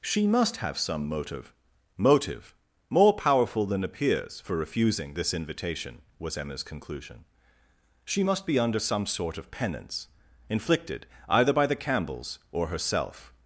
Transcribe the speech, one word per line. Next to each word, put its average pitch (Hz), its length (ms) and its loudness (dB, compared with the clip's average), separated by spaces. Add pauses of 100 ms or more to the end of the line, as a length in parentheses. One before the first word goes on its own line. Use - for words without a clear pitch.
"She - 240 0
must 220 320 4
have - 220 -4
some 76 280 -2
motive 73 460 -6 (420)
motive, 98 600 4 (340)
more 196 240 6
powerful 123 540 2
than 95 160 -2
appears, 98 560 -2
for 92 180 -4
refusing 82 560 0
this 82 180 -2
invitation," 80 720 -6 (160)
was 80 220 -6
Emma's 69 240 -8
conclusion. 71 640 -12 (760)
"She - 200 0
must 190 240 0
be 147 120 2
under 117 220 2
some 104 260 0
sort 82 320 -4
of - 140 -12
penance, - 560 -6 (400)
inflicted 110 580 0 (220)
either 123 240 6
by 143 140 4
the 139 100 0
Campbells 73 640 -4 (120)
or 82 160 0
herself. - 680 -4 (120)